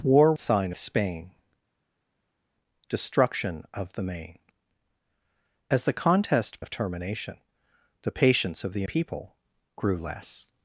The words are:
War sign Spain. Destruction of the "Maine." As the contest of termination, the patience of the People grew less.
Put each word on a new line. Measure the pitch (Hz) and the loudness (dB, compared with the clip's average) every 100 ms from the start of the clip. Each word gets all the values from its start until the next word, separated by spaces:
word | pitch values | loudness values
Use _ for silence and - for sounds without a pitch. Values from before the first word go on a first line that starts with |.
War | 135 135 156 156 | 6 6 6 4
sign | - 104 92 87 | 2 2 0 -2
Spain. | - - 98 85 92 _ _ _ _ _ _ _ _ _ _ _ _ _ _ _ _ | -2 0 -2 -4 -12 _ _ _ _ _ _ _ _ _ _ _ _ _ _ _ _
Destruction | 117 - - 127 - 98 80 - | -2 0 2 2 0 -6 -6 -10
of | - 95 | -10 -8
the | - | -6
"Maine." | 92 87 82 85 _ _ _ _ _ _ _ _ _ _ _ _ _ | -6 -6 -10 -16 _ _ _ _ _ _ _ _ _ _ _ _ _
As | 135 | 0
the | - | 2
contest | - 165 190 208 127 - - | 2 2 2 4 0 0 -8
of | - | -12
termination, | - 98 87 90 107 - - _ _ _ _ _ _ | -6 -6 -6 -6 -8 -10 -14 _ _ _ _ _ _
the | - | -8
patience | - 131 127 90 - 98 | 2 4 4 0 -2 -4
of | |
the | 98 | -4
People | 98 160 165 - - _ _ _ _ - | -2 -2 -4 -8 -12 _ _ _ _ -4
grew | 104 90 | -2 0
less. | 80 - - - - _ | -4 -8 -8 -8 -10 _